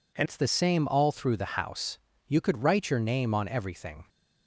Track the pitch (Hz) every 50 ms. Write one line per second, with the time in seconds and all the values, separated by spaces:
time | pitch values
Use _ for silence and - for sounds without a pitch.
0 | _ _ _ - 156 - - - 143 123 - - 180 180 175 165 151 - - 139
1 | 147 147 - - - 135 117 92 95 - - - - - - - - - - -
2 | _ _ _ _ _ _ 135 165 - - 160 107 123 151 190 208 - - 143 120
3 | 110 110 123 135 127 113 110 104 104 90 123 127 95 95 87 - - 85 76 78
4 | - _ _ _ _ _ _ _ _